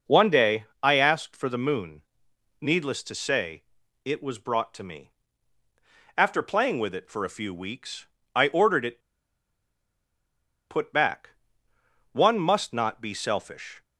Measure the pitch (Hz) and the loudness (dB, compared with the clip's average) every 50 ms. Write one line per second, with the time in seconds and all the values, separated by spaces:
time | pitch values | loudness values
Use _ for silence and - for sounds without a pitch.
0 | _ - 135 175 214 214 156 135 113 104 110 110 107 _ _ _ - 139 147 139 | _ 6 6 6 6 6 6 4 4 4 2 -2 -6 _ _ _ 2 2 4 4
1 | 135 147 160 151 - - - - - 131 123 120 127 147 147 113 92 80 76 78 | 4 4 2 0 -4 -16 -10 -8 -6 -4 -4 -2 -2 -2 -2 -4 -6 -10 -14 -20
2 | _ _ _ _ _ _ _ _ _ _ _ _ - 135 165 180 151 139 120 - | _ _ _ _ _ _ _ _ _ _ _ _ -2 -2 -2 -2 -2 -4 -8 -8
3 | - - 113 - - - 139 123 92 82 80 76 _ _ _ _ _ _ _ _ | -8 -12 -12 -8 -4 -2 -2 -2 -2 -4 -10 -16 _ _ _ _ _ _ _ _
4 | _ 131 151 151 151 139 123 110 _ 127 117 113 107 _ - - 101 90 80 71 | _ -8 -8 -6 -6 -10 -10 -8 _ -2 -2 -2 -2 _ -12 -16 -14 -14 -14 -16
5 | 67 _ _ _ _ _ _ _ _ _ _ _ _ _ _ _ _ _ _ _ | -18 _ _ _ _ _ _ _ _ _ _ _ _ _ _ _ _ _ _ _
6 | _ _ _ - 185 - - 160 - - - 208 247 269 190 127 107 98 90 92 | _ _ _ 2 2 2 2 -4 -4 -2 0 0 0 0 0 -2 -4 -4 -4 -8
7 | _ _ - 110 98 87 - - 107 101 90 85 92 98 123 - - - - - | _ _ -6 -6 -6 -6 -6 -8 -10 -8 -8 -10 -10 -12 -12 -12 -14 -14 -14 -14
8 | - _ _ _ _ _ _ 123 139 147 156 165 202 220 185 143 117 120 - _ | -16 _ _ _ _ _ _ 2 2 2 4 2 2 4 2 0 -2 -4 -10 _
9 | _ _ _ _ _ _ _ _ _ _ _ _ _ _ _ _ _ _ _ _ | _ _ _ _ _ _ _ _ _ _ _ _ _ _ _ _ _ _ _ _
10 | _ _ _ _ _ _ _ _ _ _ _ _ _ _ - 160 147 - - 147 | _ _ _ _ _ _ _ _ _ _ _ _ _ _ -4 -4 -4 0 0 2
11 | 151 104 - _ - - _ _ _ _ _ _ _ _ _ _ _ _ _ _ | 2 2 0 _ -16 -20 _ _ _ _ _ _ _ _ _ _ _ _ _ _
12 | _ _ _ 117 175 214 233 208 165 175 202 202 - - - 117 113 110 - _ | _ _ _ 4 4 4 4 2 2 2 2 2 0 -6 -4 -2 -2 -2 -4 _
13 | 113 107 98 - - 117 107 95 - - 73 - - - - - _ _ _ | -12 -10 -10 -6 -4 -2 -2 -2 -4 -8 -18 -16 -16 -18 -18 -20 _ _ _